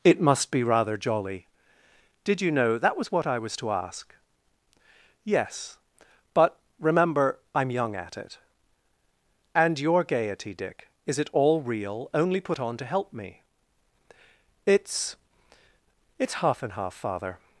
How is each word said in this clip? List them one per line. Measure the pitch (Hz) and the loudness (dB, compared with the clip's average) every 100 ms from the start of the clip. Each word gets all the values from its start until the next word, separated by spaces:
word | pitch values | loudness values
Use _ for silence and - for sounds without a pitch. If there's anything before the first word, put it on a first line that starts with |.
'It | 180 165 | 6 6
must | 151 135 - | 4 4 0
be | 135 | -2
rather | 120 113 107 107 | 2 2 0 -2
jolly.' | 123 110 98 95 _ _ _ _ _ _ _ _ | -2 -2 -4 -10 _ _ _ _ _ _ _ _
'Did | - 202 | -2 0
you | 185 | 2
know | 143 117 113 | 2 2 2
that | 180 370 | 0 0
was | - | -2
what | - 156 | -2 0
I | 123 | -4
was | 110 - | -4 -6
to | 117 | -4
ask?' | 98 90 - - - _ _ _ _ _ _ _ _ _ _ | -4 -4 -14 -20 -20 _ _ _ _ _ _ _ _ _ _
'Yes. | 214 185 104 - - - _ _ _ _ _ | -2 0 -2 -10 -16 -18 _ _ _ _ _
But, | - 160 _ _ _ | 4 4 _ _ _
remember, | 156 170 170 143 135 - _ | 2 4 4 2 0 0 _
I'm | 143 131 | -2 -2
young | 123 117 | -2 -2
at | 101 87 - | -4 -10 -12
it.' | - - _ _ _ _ _ _ _ _ _ _ _ | -14 -18 _ _ _ _ _ _ _ _ _ _ _
'And | 165 165 147 | 2 2 2
your | 151 180 | 2 2
gaiety, | 165 123 107 98 107 | 2 -2 -2 -6 -10
Dick; | 92 95 - - _ | -10 -10 -12 -20 _
is | - 139 | -6 -4
it | 147 | 0
all | 147 143 160 | 2 4 2
real, | 123 110 101 107 139 | -2 -4 -4 -8 -4
only | 151 175 185 | -2 0 -2
put | 185 156 | -4 -4
on | 117 117 | -4 -6
to | |
help | 131 190 - | -4 -6 -6
me?' | 110 95 95 _ _ _ _ _ _ _ - _ _ _ _ | -12 -14 -16 _ _ _ _ _ _ _ -20 _ _ _ _
'It's | - 196 - - - - _ _ _ _ _ _ _ _ _ _ | 2 2 2 -8 -8 -10 _ _ _ _ _ _ _ _ _ _
it's | 269 | -6
half | - 165 127 | 0 -2 -2
and | 120 | -6
half, | 110 92 | -6 -8
father.' | - 110 92 95 90 _ _ | -6 -6 -6 -8 -10 _ _